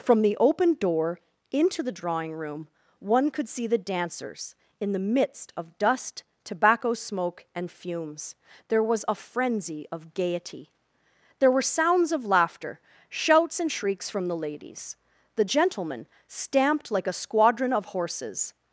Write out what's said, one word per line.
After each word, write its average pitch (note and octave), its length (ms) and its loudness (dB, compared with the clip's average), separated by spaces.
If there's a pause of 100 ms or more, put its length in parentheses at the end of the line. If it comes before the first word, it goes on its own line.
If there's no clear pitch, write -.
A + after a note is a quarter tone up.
From A3 220 4
the G#3 160 4
open D#4 400 4
door E3 400 0 (320)
into D#4 320 0
the B3 80 -2
drawing D#3+ 420 -4
room D#3 340 -8 (300)
one B3 320 2
could C4 180 -4
see A#3 200 -6
the A3 100 2
dancers F3 760 -6 (240)
in G3+ 140 -2
the F#3+ 180 -2
midst - 440 -2
of E3 220 -10
dust, - 460 0 (200)
tobacco A3 520 2
smoke F3+ 580 -6
and F3 180 -6
fumes. E3 640 -10 (340)
There A3 140 2
was A3 240 0
a A3 60 0
frenzy G#3 760 -4
of D#3+ 240 -12
gaiety. F3 540 -4 (680)
There C4 140 6
were C4 100 4
sounds E4 500 2
of C#4 140 -2
laughter, F3 540 2 (300)
shouts D#4+ 500 4
and E4 120 0
shrieks - 380 -4
from F#3 180 -2
the E3+ 100 -2
ladies. - 580 -10 (400)
The A3 100 4
gentlemen F#3+ 640 0 (220)
stamped C#4 640 0
like F#3+ 140 0
a F#3 60 -2
squadron A#3 600 2
of G#3+ 140 -2
horses. D3 680 -6 (200)